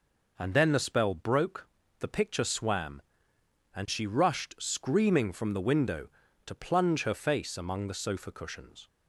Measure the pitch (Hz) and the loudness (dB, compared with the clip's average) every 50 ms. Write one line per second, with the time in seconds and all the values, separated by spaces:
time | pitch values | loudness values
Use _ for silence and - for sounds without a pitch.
0 | _ _ _ _ _ _ _ - 95 95 92 139 156 160 147 127 - - - 120 | _ _ _ _ _ _ _ -6 -6 2 4 6 6 6 4 2 2 2 2 2
1 | 110 101 92 80 _ 110 123 139 165 190 _ - - _ _ _ _ _ _ _ | 2 2 0 -2 _ 2 2 2 2 0 _ -14 -18 _ _ _ _ _ _ _
2 | - 127 - - 214 - - - 120 - - - 117 110 104 92 80 73 71 69 | -8 -4 0 -2 -2 0 0 -2 -2 -2 -2 -2 0 0 0 0 -2 -6 -10 -14
3 | _ _ _ _ _ _ _ _ _ _ _ _ _ _ _ 95 101 - - - | _ _ _ _ _ _ _ _ _ _ _ _ _ _ _ -8 -6 -4 -4 -4
4 | 110 101 101 135 175 180 139 - - - - - - - - - - 131 139 202 | -2 -2 2 2 2 2 2 -2 -8 -10 -12 -10 -8 -6 -6 -6 -2 0 2 4
5 | 220 208 185 147 113 98 87 - 113 104 101 98 92 117 143 156 135 101 87 76 | 4 4 4 4 2 0 -4 -4 -4 -2 -2 0 2 2 4 4 2 0 -2 -6
6 | 64 - _ _ _ _ _ _ _ - - _ - - 170 180 180 175 160 139 | -8 -14 _ _ _ _ _ _ _ -14 -14 _ -4 0 2 4 4 4 2 2
7 | - 110 101 - - 151 151 117 - - - 95 90 90 92 98 101 98 92 - | 0 -2 -2 -2 0 0 0 0 -2 -6 -8 -8 -6 -4 -4 -4 -4 -6 -6 -6
8 | - 113 101 92 - 98 - - 82 - - - 64 62 - - - _ _ _ | -4 -4 -4 -4 -6 -12 -12 -12 -12 -12 -12 -14 -16 -18 -20 -20 -20 _ _ _
9 | _ | _